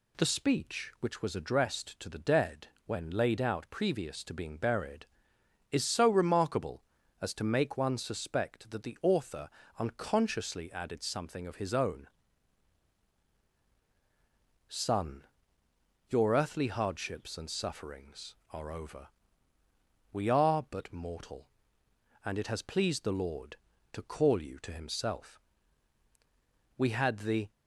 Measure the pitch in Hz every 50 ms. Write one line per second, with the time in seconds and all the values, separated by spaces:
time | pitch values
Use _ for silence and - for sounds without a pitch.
0 | _ _ _ - 170 - - - _ 277 262 - - - - - - - - _
1 | - 113 - - - 107 85 95 76 - 120 139 131 110 - - - - - _
2 | - - - 76 78 - 151 160 113 - - - - - _ _ _ - 117 90
3 | 82 80 87 107 117 123 113 104 127 120 101 82 - _ - - 208 208 147 110
4 | 85 76 - - - - 87 82 87 78 76 78 - 120 120 104 76 69 69 -
5 | - _ _ _ _ _ _ _ _ _ _ _ _ _ - 139 - - - -
6 | 233 233 208 190 175 170 170 170 165 151 - 104 80 73 62 - _ _ _ _
7 | _ _ _ _ 101 98 - - 110 107 113 127 147 139 - - 131 131 131 117
8 | - - 110 - - - - 131 95 - - - - 113 110 110 - 123 110 -
9 | - 180 190 165 - - - 73 73 - - - - - _ - 113 117 - -
10 | - - - 220 226 214 - 113 - - - 92 82 85 - 90 87 85 85 82
11 | - - - 98 87 80 - 90 87 87 - - 101 92 113 131 135 104 78 71
12 | 67 - _ _ _ _ _ _ _ _ _ _ _ _ _ _ _ _ _ _
13 | _ _ _ _ _ _ _ _ _ _ _ _ _ _ _ _ _ _ _ _
14 | _ _ _ _ _ _ _ _ _ _ _ _ _ _ - - - - 117 101
15 | 87 76 67 69 - _ _ _ _ _ _ _ _ _ _ _ _ _ _ _
16 | _ _ - 120 110 107 113 135 151 147 - 156 143 117 92 113 107 98 87 -
17 | - - 85 - _ - - - 82 80 - - - 92 82 - - 73 71 69
18 | 69 71 71 - - - - _ _ _ - 80 78 76 80 82 78 76 - 69
19 | 69 - _ _ _ _ _ _ _ _ _ _ _ _ _ _ _ _ _ _
20 | _ _ - 101 101 110 123 143 151 160 156 156 147 _ - 95 - - - 87
21 | 85 85 85 82 - - 71 65 - _ _ _ _ _ _ _ _ _ _ _
22 | _ _ _ _ - 104 98 104 104 - 113 - - - - 190 196 180 147 -
23 | - 107 98 95 92 85 78 67 64 71 - _ _ _ _ _ _ _ - -
24 | - - - - 151 147 123 90 76 67 65 - - - 82 80 78 73 - -
25 | - 113 92 - - - - _ _ _ _ _ _ _ _ _ _ _ _ _
26 | _ _ _ _ _ _ _ _ _ _ _ _ _ _ _ - 131 123 107 113
27 | 135 131 117 101 101 110 110 110 104 - _ _ _